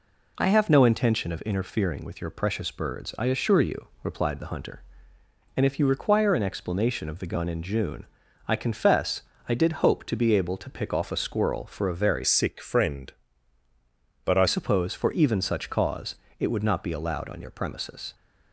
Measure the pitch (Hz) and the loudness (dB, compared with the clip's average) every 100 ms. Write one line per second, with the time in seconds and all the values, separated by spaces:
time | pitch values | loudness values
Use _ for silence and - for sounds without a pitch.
0 | _ _ _ - 175 214 202 143 123 113 | _ _ _ 0 4 4 6 8 8 6
1 | 120 113 92 82 - 98 92 - 95 73 | 2 2 -2 -4 -2 -2 0 0 0 -2
2 | 85 - 82 - 104 - - - 73 57 | -8 -8 -8 -2 -2 -2 -8 -6 -6 -6
3 | - - 123 131 - 190 85 - - - | -10 -4 -2 -2 4 4 4 -2 -12 -8
4 | - - 78 76 78 76 - 50 - - | -8 -2 -2 -2 -6 -8 -8 -14 -18 -20
5 | - - _ _ _ - 135 - 139 135 | -20 -20 _ _ _ 0 0 2 0 2
6 | - 208 214 147 98 - - 90 117 - | 2 2 4 2 0 -4 -4 0 0 -2
7 | 78 85 87 87 85 85 87 110 87 65 | -8 -8 -4 -2 -2 -4 -2 -2 -2 -6
8 | - _ _ _ - 110 117 107 208 101 | -14 _ _ _ -4 -2 -2 2 4 4
9 | - - _ _ - 120 165 160 151 - | 0 -8 _ _ -4 2 2 4 2 2
10 | - 110 117 104 87 95 - - 101 82 | -4 0 4 4 2 -6 -8 -8 -2 -2
11 | 85 - - 110 92 57 - - 95 87 | -2 -4 -4 0 0 -2 -8 -4 -2 2
12 | 104 69 64 - 110 - - 123 92 69 | 0 2 0 0 0 -4 -2 0 0 -2
13 | 65 _ _ _ _ _ _ _ _ _ | -12 _ _ _ _ _ _ _ _ _
14 | _ _ - 92 92 - - 98 90 - | _ _ 0 4 4 2 0 0 0 -2
15 | - - 139 104 - 85 - - 87 65 | -2 2 2 2 -2 -4 -2 0 0 -2
16 | - - _ _ 98 113 110 87 90 78 | -10 -14 _ _ -2 0 0 0 -2 -4
17 | 82 73 - 73 65 - 80 - - - | -4 -4 -6 -10 -12 -6 -6 -6 -12 -12
18 | - - _ _ _ | -16 -16 _ _ _